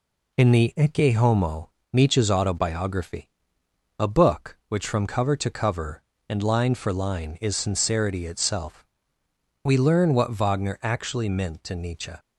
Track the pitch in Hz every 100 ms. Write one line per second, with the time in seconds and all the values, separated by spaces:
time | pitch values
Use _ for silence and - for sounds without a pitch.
0 | _ _ _ - 123 120 117 - 147 -
1 | 147 113 120 107 82 80 - _ _ 127
2 | 135 - 104 95 95 85 87 85 95 95
3 | - 85 - _ _ _ _ _ _ -
4 | 107 107 156 - - - _ 104 - 107
5 | 101 - 127 143 120 - 107 87 76 76
6 | _ _ _ 104 104 113 123 123 110 92
7 | 98 92 78 82 110 95 107 95 - 110
8 | 107 92 85 85 - 101 80 - _ _
9 | _ _ _ _ _ _ 139 135 135 170
10 | 175 123 120 104 104 98 98 98 113 120
11 | - 123 110 95 92 80 - 87 87 82
12 | - 80 _